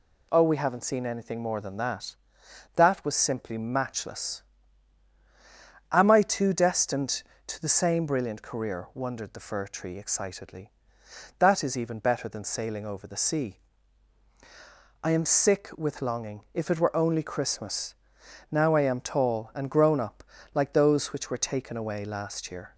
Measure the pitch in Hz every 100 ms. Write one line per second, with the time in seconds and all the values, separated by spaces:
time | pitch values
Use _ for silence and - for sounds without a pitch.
0 | _ _ _ 165 165 147 143 120 - 131
1 | 123 117 - 117 117 107 101 98 123 98
2 | - - _ _ - - - - 170 196
3 | 151 - - 127 - 113 113 131 127 -
4 | - - - - _ _ _ _ _ _
5 | _ _ _ _ - - - - _ 170
6 | 202 220 208 - 196 180 180 - - 139
7 | 135 - - _ - - 156 - 175 170
8 | 156 135 120 107 - 117 110 90 90 131
9 | 127 117 104 107 - 104 98 - 92 90
10 | - - 98 - 98 95 98 _ _ _
11 | - - - _ 185 196 139 123 117 113
12 | 123 120 113 107 - - 113 107 107 101
13 | 98 98 - 160 117 - _ _ _ _
14 | _ _ _ _ - - - - _ _
15 | 160 165 165 - - 196 - - 156 -
16 | 127 117 110 104 _ - 160 165 170 165
17 | 165 160 156 - 135 - 101 - - _
18 | _ _ - - - 151 156 156 139 127
19 | - 151 127 113 113 147 139 151 156 147
20 | 107 _ - - - 147 143 156 147 147
21 | - 135 - 123 - 135 - 117 110 104
22 | 104 104 101 - - 90 101